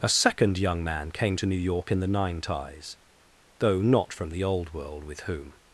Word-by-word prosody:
A - - +3
second 95 -2 +5
young 90 -3 0
man 80 -1 -4
came 100 0 0
to 95 - -1
New 95 -1 +1
York 90 0 -2
in 95 - +3
the 95 - -1
nine 95 -4 0
ties, - - -7 0.6
though 95 - +3
not 115 -3 +4
from 85 - -7
the 90 +4 -4
old 90 -4 -1
world, 75 -1 -10
with 75 0 -12
whom. - - -8
90 Hz, 210 wpm, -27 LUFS, 80-95 Hz, 0.6 s, second